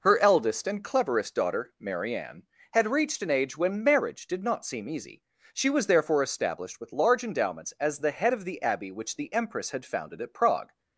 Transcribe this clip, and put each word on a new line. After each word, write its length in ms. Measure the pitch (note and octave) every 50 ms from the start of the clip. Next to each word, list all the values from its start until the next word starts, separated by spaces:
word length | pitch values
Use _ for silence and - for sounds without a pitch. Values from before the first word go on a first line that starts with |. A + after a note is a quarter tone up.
Her 180 | _ F#3 G#3 -
eldest 480 | F#3 G3+ F#3+ D3+ A2 A2 G#2+ - -
and 160 | F#3+ G#3 G#3 G#3
cleverest 520 | - - C4 A3+ D3+ B2 A2 G2+ - _
daughter, 380 | A#2 F#2+ F2+ F2 G#2+ B2+ - _ _
Marianne, 640 | - G2+ F#2 F2 F#2+ A#2 A#2+ F#2+ D2 A#1+ B1 F2 - _ _ _ - _ -
had 140 | A3+ G#3+
reached 340 | G#3+ B3+ D4+ D#4 D4+ - -
an 80 | G#3 E3
age 280 | C#3+ C3 C3+ C3 -
when 260 | D3 E3+ F#3 G3 G#3 A3
marriage 440 | C#4+ D4 C4 A#2 E2 C#2+ - -
did 160 | - F3 F#3 G3
not 220 | A#3+ G#3+ - -
seem 240 | - - A#2 G2+ A#2+
easy. 340 | D#3+ C3+ G2 A#1 - _ _ _ _ _ _ - _
She 160 | - - C4+
was 180 | C#4 D4 G3+
therefore 360 | - F#3 E3 - - D#3 C#3+ C3+
established 560 | - - - A2+ F2 E2 D#2+ F2+ F#2 - _
with 140 | A#2 - A2
large 300 | C3+ D#3 A3+ B3 A#3+ B3
endowments 500 | A3+ E3+ C#3 G#2+ F#2+ E2+ E2 E2+ - - _
as 200 | C#3+ D3+ C#3+ B2+
the 120 | D3 D3+
head 220 | C#3+ - F#3+ A#3+
of 140 | B3+ G#3+ F3+
the 160 | F3+ F3 - -
Abbey 280 | A#2+ G#2 F2+ G2+ F#2+
which 260 | F#2 G#2 A2 - -
the 160 | - D3 - -
empress 380 | A3+ A#3 G#2 - A#2 F#2+ -
had 140 | - C3 B2+
founded 360 | - - F#2+ D#2 D2+ D#2+ E2
at 120 | A#2 - _
Prague. 380 | - A#3 A3 A2 D2 G#1 _ _ _ _ _ _